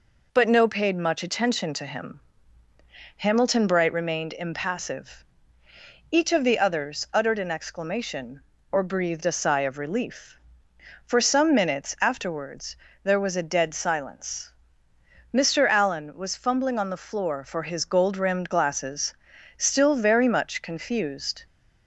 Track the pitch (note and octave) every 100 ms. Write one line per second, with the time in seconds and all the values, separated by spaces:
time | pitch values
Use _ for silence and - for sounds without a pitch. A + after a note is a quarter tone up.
0 | _ _ _ B3 A3+ A#3 A3+ G#3 G#3 F3+
1 | E3+ D#3 F3 - A#3+ A#3+ E3+ C#3+ C#3 C3+
2 | - - _ _ _ - _ _ _ -
3 | - _ G3+ A3+ B3 A#3+ G#3 F3 E3 E3+
4 | E3 D#3+ D#3+ - E3+ D#3+ F#3 F3+ - C3+
5 | C3+ - _ _ _ _ _ - - -
6 | _ E4 E4 E4 B3+ A3+ G3 E3 C#3+ D3+
7 | - G#3+ A3+ G#3+ F3+ D#3+ - - E3 A3
8 | A#3 C#3+ A#2+ C#3 _ _ _ G3 F#3 F#3+
9 | F3 D#3+ E3+ D#3+ E3 C#3 C#3 C#3 D3 F3
10 | C#3 - - - - - _ _ - -
11 | - A#3+ A#3 C#4 D#4+ C4 E3+ C#3 - -
12 | G#3 - F#3 D#3 C#3 C#3+ - - - _
13 | G3 G3+ G3 F3+ D#3+ F3 D#3+ - F3+ D#3
14 | C3 - - - - _ _ _ _ _
15 | _ - - A#3 C#4 D4+ C4 G#3 G3+ E3
16 | D3 - F#3 - B3 B3+ C4 A#3 G3 F3+
17 | - G#3+ F3+ C#3 C#3 E3 D#3 E3 - F#3
18 | F#3+ F#3+ F#3+ F#3 F3 F3 D3 - C3+ C#3+
19 | - - _ - - _ - - C#4+ C#4
20 | G#3 A3+ B3 F3 - - - E3 - A#3+
21 | D3+ C#3 - - - _ _ _